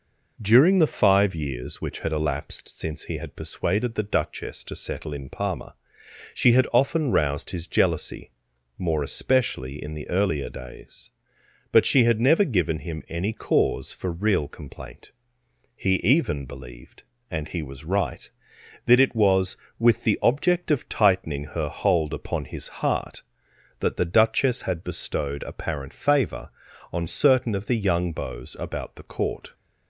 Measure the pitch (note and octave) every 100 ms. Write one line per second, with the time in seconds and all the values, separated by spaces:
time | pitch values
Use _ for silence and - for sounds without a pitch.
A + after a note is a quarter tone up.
0 | _ _ _ - G#2 A#2 E3 F#3+ D#3+ -
1 | G#2 G2 G2+ E2+ C#2+ B1 C2+ - D#2 -
2 | D#2+ D#2 D2+ C#2 - - - - E2 D#2
3 | - D2+ D#2+ - F#2+ - F2 G2 A#2 A#2
4 | G2+ D#2+ D2+ - A#1+ - - - - C#2+
5 | D2+ C#2+ C2+ - G2+ D2+ G1+ _ _ _
6 | - - - - B2 B2 B2+ A#2+ C#3 E3
7 | D3 F2+ D2 C#2+ - F2+ D#2+ - F#2 D#2+
8 | - A1 - _ _ _ _ - F2 D#2
9 | C#2+ - - C3 B2 - C2 D2 D2 D#2
10 | - F2+ G2+ D2+ B1+ A#1+ B1+ A#1 A1+ -
11 | - _ _ _ _ _ _ A2+ - C3+
12 | A#2 A2 B2 E3 F3+ G#2 D#2+ D#2+ D#2+ D#2+
13 | - E2+ G2 A2+ - D3+ D2 B1+ E2 -
14 | F#2 E2+ G#2 F#2 C#2+ - D2 - B1 A#1
15 | - _ _ _ _ _ _ _ G2 F#2
16 | F#2 D#3+ B2+ D2 B1+ C2+ B1+ A#1+ A#1+ -
17 | _ _ _ E2 D2+ F2 C#2 C2+ D#2 G2+
18 | C#2+ - - _ _ - - - - B2
19 | C3+ A2+ G2+ F#2+ F#2+ - _ _ A#2 -
20 | A2 G2 A#2 C#3 - F3 - C#3+ - -
21 | G#2 F#2 - C#2+ C#2+ E2 D2+ - G#2 F2
22 | D2+ D2 - E2 D2 D#2 - - D3 F2+
23 | G1+ - _ _ _ _ _ _ F#2+ -
24 | E2+ A2 A2 - C3 - - E2+ F2+ E2+
25 | - E2 C#2+ C#2+ - - - D2 C#2 -
26 | - D3 F#2 A#1 - _ - - - F2
27 | F2 - C#3 C3 - G2 - A#2 F#2+ F2
28 | F2+ D2+ C2+ B1 C2 - E2 D2 B1 -
29 | - - F#2 A1+ - _ _ _